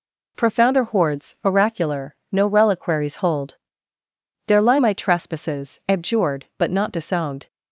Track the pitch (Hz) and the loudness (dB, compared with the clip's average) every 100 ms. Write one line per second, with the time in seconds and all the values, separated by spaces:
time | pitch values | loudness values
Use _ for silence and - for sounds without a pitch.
0 | _ _ _ - 226 - 240 269 233 202 | _ _ _ -2 -2 2 2 2 0 0
1 | 160 147 - - 196 190 214 - 160 143 | 0 -2 -8 -4 0 2 0 0 -2 -2
2 | 139 _ _ 190 202 208 220 185 - 156 | -8 _ _ 0 2 4 4 2 -2 -2
3 | 147 - 180 151 139 - _ _ _ _ | -2 -2 -2 0 -4 -12 _ _ _ _
4 | _ _ _ _ - 208 214 277 240 196 | _ _ _ _ 0 2 4 4 2 0
5 | - 175 - 156 - 143 139 - - 190 | 0 -2 -2 -8 -6 -6 -8 -10 -2 -2
6 | - 226 165 139 - _ 170 190 208 - | 0 0 0 -4 -12 _ -2 0 -2 -4
7 | - 175 156 135 - _ _ | -4 -4 -4 -8 -14 _ _